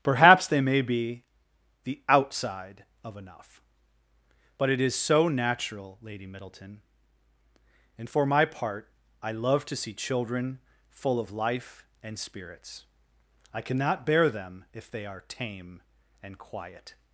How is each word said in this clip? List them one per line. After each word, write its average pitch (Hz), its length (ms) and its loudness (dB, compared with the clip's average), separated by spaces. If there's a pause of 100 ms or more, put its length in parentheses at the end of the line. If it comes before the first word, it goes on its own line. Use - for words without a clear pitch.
Perhaps 160 440 10
they 147 140 2
may 135 200 2
be 120 420 -4 (600)
the - 260 -8
outside 101 760 2 (180)
of 107 140 -12
enough, 92 440 -20 (960)
but 135 120 0
it 131 120 0
is 131 140 0
so 160 320 2
natural 120 760 -4
Lady 104 240 -14
Middleton, 95 560 -16 (1160)
and 113 120 -14
for 147 180 2
my 143 200 6
part 110 440 -6 (320)
I 110 120 -4
love 127 340 2
to 143 80 -6
see 113 180 -8
children 123 680 -4 (300)
full 123 300 -2
of 101 140 -8
life 117 520 -6 (180)
and 107 160 -12
spirits; - 680 -16 (680)
I 113 100 -8
cannot 135 440 -2
bear 156 240 4
them 92 440 -10
if - 180 -16
they 107 140 -8
are 95 240 -12
tame 92 520 -12 (400)
and 98 160 -16
quiet. - 580 -16 (200)